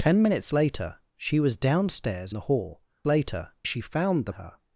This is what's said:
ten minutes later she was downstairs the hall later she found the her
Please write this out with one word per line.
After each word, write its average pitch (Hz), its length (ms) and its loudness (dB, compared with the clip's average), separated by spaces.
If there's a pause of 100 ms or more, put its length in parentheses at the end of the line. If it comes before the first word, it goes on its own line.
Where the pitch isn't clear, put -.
ten 202 220 4
minutes 202 280 0
later 147 460 0 (180)
she - 240 0
was 139 160 2
downstairs 131 800 -2
the 107 60 -6
hall 101 420 -2 (220)
later 147 460 0 (140)
she - 160 -4
found 165 440 -2
the 101 60 -6
her 90 260 -12 (200)